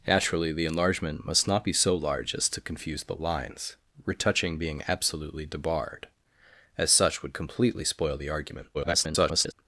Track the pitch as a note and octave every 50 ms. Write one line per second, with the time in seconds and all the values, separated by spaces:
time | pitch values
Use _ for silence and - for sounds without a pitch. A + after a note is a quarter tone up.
0 | - - F#2+ F#2+ - - - E2 E2 D#2+ D2+ D#2+ E2 D#2+ D#2+ E2+ F2 F#2 F#2 -
1 | F2+ D#2+ D2+ - - - D#2 - - G#2 G2 G#2+ - G2+ E2+ - - G2 F#2 E2+
2 | D2+ D2 C#2+ C2 B1 - - - - - - - - - E2 - - E2 D2+ D2
3 | - - - - D#2+ E2 E2 C#2+ B1 - - - - - - _ _ _ _ -
4 | - - - - - G#2+ G2+ - - F2 D#2+ D#2+ E2+ D#2+ D2+ D2 - - F2+ -
5 | - - - D2+ D2+ D2 - D#2 D#2 D2+ - D2+ C#2 D#2+ E2 D#2 A#1 - - -
6 | - - _ _ _ _ _ _ _ - - - _ _ _ - E2+ - - -
7 | F#2+ E2 - - - C#2 - - E2 D2 - - B2 A#2+ - F#2+ E2 - - -
8 | E2+ D2+ C#2 C#2+ C#2+ C#2+ D2+ D#2 C#2+ - - - - - _ C#2+ C#2 - - -
9 | - D#2+ D#2 - F2 D2 D2+ - - - - _ _